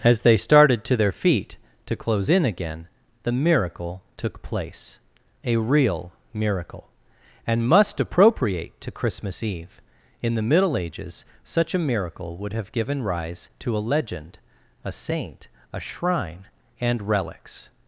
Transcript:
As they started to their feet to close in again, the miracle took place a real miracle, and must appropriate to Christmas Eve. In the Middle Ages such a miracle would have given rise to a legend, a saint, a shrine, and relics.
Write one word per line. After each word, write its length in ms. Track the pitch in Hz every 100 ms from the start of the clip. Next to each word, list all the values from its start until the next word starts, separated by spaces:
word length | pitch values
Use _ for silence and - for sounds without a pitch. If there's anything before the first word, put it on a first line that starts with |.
As 180 | 120 120
they 140 | 123
started 480 | 113 - 151 147 117
to 120 | - 120
their 140 | 104
feet 480 | - 185 120 - - _ _
to 100 | -
close 360 | 110 - 107 98
in 160 | 185
again, 440 | 139 92 82 78 82 _ _ _
the 80 | 120
miracle 680 | 123 160 151 90 - 87 90 _ -
took 240 | 113 -
place 580 | - 107 80 - - - _ _ _ _
a 120 | 131 117
real 560 | 113 147 120 85 90 _ _
miracle, 560 | 107 107 95 85 92 - _ _ _ _ _ -
and 220 | 117 117
must 320 | 175 208 -
appropriate 800 | 120 - 214 220 110 90 - _
to 100 | -
Christmas 520 | - 120 - 101 -
Eve. 360 | 113 87 82 - _ _ _ _
In 120 | 117
the 80 | 113
Middle 340 | 110 165 190 120
Ages 480 | 85 - 85 - - -
such 300 | - - 165
a 40 | 180
miracle 580 | 156 113 87 - 85 87
would 160 | 101
have 200 | 110 101
given 320 | 117 110 143
rise 440 | 110 85 82 87 - _
to 160 | 123 107
a 20 |
legend, 600 | 110 147 123 82 78 - _ _ _ _
a 80 | 98
saint, 560 | - - 165 92 76 - _ _
a 80 | 98
shrine, 680 | - - 175 170 85 85 95 _ _ _
and 220 | 120 120
relics. 680 | 101 101 82 - - - - _